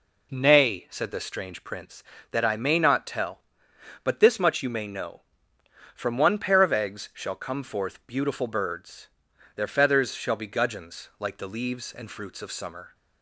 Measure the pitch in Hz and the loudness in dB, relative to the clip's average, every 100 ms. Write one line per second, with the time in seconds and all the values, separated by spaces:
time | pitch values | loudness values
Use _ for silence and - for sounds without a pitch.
0 | _ _ _ 131 139 147 131 95 - - | _ _ _ 2 8 8 8 -2 -12 -8
1 | 107 95 - - 95 87 - 95 87 - | -6 -6 -6 -8 -8 -10 -10 -10 -10 -20
2 | - - - 117 113 110 131 165 160 131 | -20 -20 -4 0 0 0 0 4 4 2
3 | - 117 90 95 _ _ _ _ - - | 0 -4 -4 -6 _ _ _ _ -20 -6
4 | - - 214 - 175 - 127 117 107 98 | -4 6 6 6 2 2 -4 -4 -6 -6
5 | 87 - _ _ _ _ _ _ - - | -8 -10 _ _ _ _ _ _ -20 -6
6 | 123 120 156 208 190 190 185 113 101 104 | -4 4 2 2 2 4 4 2 -2 -6
7 | - - 101 95 - 139 127 104 95 - | -16 -10 -8 -6 -4 -6 -4 -4 -4 -8
8 | - 123 143 - 120 107 92 85 - - | -8 -2 -2 -2 -2 -2 -4 -6 -12 -20
9 | - _ _ _ - - 104 - 143 139 | -20 _ _ _ -16 -6 -2 4 4 4
10 | 123 - - 110 107 120 120 107 85 - | 2 -4 -4 -4 -2 -2 -2 -2 -12 -18
11 | - _ 101 - 98 110 123 123 - - | -18 _ -6 -6 -8 -6 -6 -6 -10 -12
12 | 107 - 98 - 101 - 92 85 90 _ | -12 -10 -12 -10 -12 -8 -10 -10 -18 _
13 | _ _ | _ _